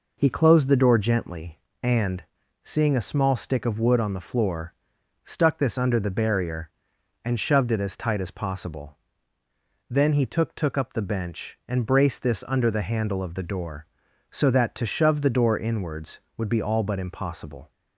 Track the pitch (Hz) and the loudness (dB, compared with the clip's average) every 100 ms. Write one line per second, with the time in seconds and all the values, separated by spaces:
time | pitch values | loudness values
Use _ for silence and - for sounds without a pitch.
0 | _ _ 139 - 160 165 131 135 127 117 | _ _ 0 4 6 6 6 4 6 4
1 | 104 117 - 82 82 - _ _ 123 120 | 4 0 -2 -10 -10 -14 _ _ 0 0
2 | 98 92 - _ _ _ - 156 151 131 | 0 -4 -10 _ _ _ -6 0 2 2
3 | - 143 135 127 - 127 120 107 117 120 | 0 0 2 0 0 -2 0 0 2 2
4 | 107 95 - 123 104 82 82 _ _ _ | 0 -4 -4 -2 0 -2 -8 _ _ _
5 | _ _ - - 165 - 131 - 127 117 | _ _ -16 0 0 2 -2 0 0 0
6 | 101 98 110 101 85 80 78 _ _ _ | 0 -2 0 0 -2 -6 -10 _ _ _
7 | _ _ 117 120 - 143 123 107 98 - | _ _ -6 -4 2 2 2 0 -2 -4
8 | 123 104 90 - 101 95 90 76 71 _ | -2 -2 -4 -4 -6 -4 -8 -8 -12 _
9 | _ _ _ _ _ _ _ _ _ 127 | _ _ _ _ _ _ _ _ _ 0
10 | 147 147 135 - 160 - 143 - 131 - | 2 2 0 0 -2 -2 -2 -2 -4 -4
11 | 95 101 87 82 - - - 127 113 135 | -2 -4 -4 -8 -14 -18 -4 -4 2 2
12 | 143 - 127 110 - 131 120 104 90 113 | 2 2 -2 -2 -2 0 0 0 -2 -2
13 | 107 95 92 90 87 95 85 73 - _ | -2 -2 -4 -6 -6 -4 -6 -10 -16 _
14 | _ _ _ - 143 127 117 - 117 - | _ _ _ 0 2 4 0 -2 -4 2
15 | 156 151 143 123 117 107 113 113 87 78 | 2 4 0 2 2 2 -2 -2 -4 -6
16 | 78 - _ - 110 110 104 110 104 95 | -10 -16 _ -8 -2 0 0 -2 0 -2
17 | 90 - 90 - 78 69 71 _ _ | -4 -6 -6 -6 -12 -14 -18 _ _